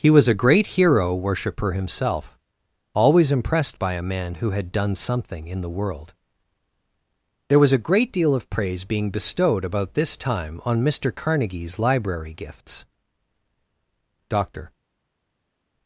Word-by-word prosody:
He 155 - +6
was 150 -3 +8
a 110 -4 +2
great 185 +9 +4
hero 145 - +4
worshipper 95 +1 -3
himself, 95 -1 -2 0.6
always 150 +1 +6
impressed 140 +3 0
by 95 -2 -2
a 90 +1 -6
man 90 -3 -6
who 115 - -1
had 95 -3 -5
done 100 -1 -1
something 95 -8 -3
in 95 +2 -7
the 85 - -7
world. 85 -2 -7 1.3
There 145 +1 +7
was 145 -2 +6
a 130 -5 +1
great 215 +8 +3
deal 165 -6 +2
of 130 -4 -4
praise 90 -4 -3
being 105 0 -3
bestowed 110 - +1
about 100 0 -4
this 150 0 +1
time 90 - -4
on 120 -1 0
Mister 140 -2 +1
Carnegie's 95 - -3
library 100 -10 -1
gifts. - - -10 1.4
Doctor. - - -4
105 Hz, 140 wpm, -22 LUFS, 90-140 Hz, 1.4 s, was